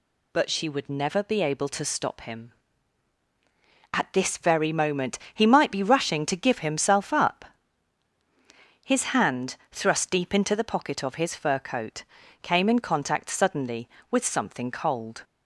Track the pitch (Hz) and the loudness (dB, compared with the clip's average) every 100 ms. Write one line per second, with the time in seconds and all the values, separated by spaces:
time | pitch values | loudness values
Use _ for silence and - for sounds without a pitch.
0 | _ _ _ 170 - - 160 143 135 139 | _ _ _ -2 -2 -2 -4 -6 -6 -4
1 | 143 196 208 214 156 143 143 - 147 - | 0 -2 -2 0 0 0 -4 -4 -6 -4
2 | 131 - - 113 117 _ _ _ _ _ | -6 -8 -12 -14 -14 _ _ _ _ _
3 | _ _ _ _ _ _ _ _ _ - | _ _ _ _ _ _ _ _ _ -4
4 | - 190 185 - 175 165 156 160 151 143 | 0 0 0 0 2 2 2 0 0 0
5 | 131 - - - 220 269 294 196 196 269 | -4 -6 -16 2 6 8 6 0 2 2
6 | - 160 151 180 262 240 156 156 - 202 | 2 -2 -2 0 0 0 -2 -2 2 2
7 | - 302 190 - - _ _ _ _ _ | 2 2 2 0 -20 _ _ _ _ _
8 | _ _ _ _ _ - _ _ - 269 | _ _ _ _ _ -20 _ _ -2 -2
9 | - 254 180 127 127 - _ - 202 156 | 0 2 2 2 -6 -10 _ -2 0 2
10 | - 185 175 202 196 208 226 185 - 143 | 0 -2 0 0 2 0 -2 -4 -4 -6
11 | 135 - 170 - 151 135 - 127 110 - | -6 -4 -4 -2 -2 -2 -2 -6 -6 -12
12 | - - - _ - 175 196 240 - 156 | -18 -20 -20 _ 0 2 4 2 2 -2
13 | 143 156 - - 190 147 127 117 117 - | 0 -4 -4 0 0 0 -4 -6 -10 -20
14 | _ 247 - - 104 - 123 - 165 123 | _ -2 0 -4 -4 -6 -8 -4 -2 -2
15 | 113 113 - _ | -6 -14 -20 _